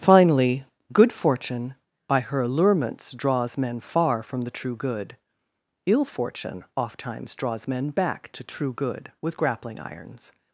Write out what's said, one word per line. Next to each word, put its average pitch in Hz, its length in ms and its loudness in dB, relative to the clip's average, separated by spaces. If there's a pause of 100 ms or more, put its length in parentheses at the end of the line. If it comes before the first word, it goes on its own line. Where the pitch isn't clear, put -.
Finally, 135 640 6 (260)
Good 220 220 6
Fortune, 127 640 -2 (320)
by 135 140 2
her 139 180 -4
allurements, 139 720 0
draws 127 460 -2
men 120 220 -4
far 135 420 0
from 123 200 -6
the 120 80 -6
true 123 240 -8
good; 113 440 -6 (680)
Ill 254 220 2
Fortune - 580 -8 (100)
ofttimes 117 600 -8
draws 117 320 -6
men 131 220 -4
back 160 420 -4
to - 100 -16
true 135 300 -6
good 123 480 -6
with 165 160 -6
grappling 117 420 -4
irons. - 540 -16 (220)